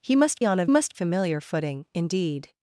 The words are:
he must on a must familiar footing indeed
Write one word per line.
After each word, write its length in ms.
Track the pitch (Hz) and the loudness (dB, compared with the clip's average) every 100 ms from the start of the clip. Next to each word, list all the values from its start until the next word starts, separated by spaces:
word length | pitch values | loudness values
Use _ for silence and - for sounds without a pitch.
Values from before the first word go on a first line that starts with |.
he 120 | - | 2
must 260 | 269 294 - | 2 2 2
on 140 | 226 185 | 0 2
a 80 | 175 | 2
must 260 | 294 302 | 2 0
familiar 500 | - 175 185 185 151 | -4 -2 0 -2 -4
footing 440 | - 165 151 135 156 175 | -4 -4 -4 -8 -8 -6
indeed 560 | 165 190 170 143 - _ _ | -2 -2 -2 -4 -10 _ _